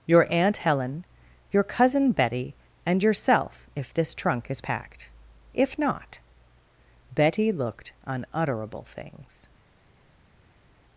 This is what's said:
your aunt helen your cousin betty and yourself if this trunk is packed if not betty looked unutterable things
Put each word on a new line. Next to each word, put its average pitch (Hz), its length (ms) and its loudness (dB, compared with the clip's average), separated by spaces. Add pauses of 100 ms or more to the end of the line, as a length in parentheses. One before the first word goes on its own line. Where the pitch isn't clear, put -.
your 165 260 6
aunt 175 260 2
helen 143 480 -2 (460)
your 196 120 2
cousin 254 480 4
betty 127 440 -2 (320)
and 180 160 2
yourself - 720 2
if 139 160 -10
this - 220 -2
trunk 131 360 -4
is 135 120 -6
packed - 500 -8 (440)
if - 240 0
not - 420 -4 (960)
betty 165 360 2
looked 127 420 -6 (120)
unutterable 127 760 -4
things - 640 -16 (1500)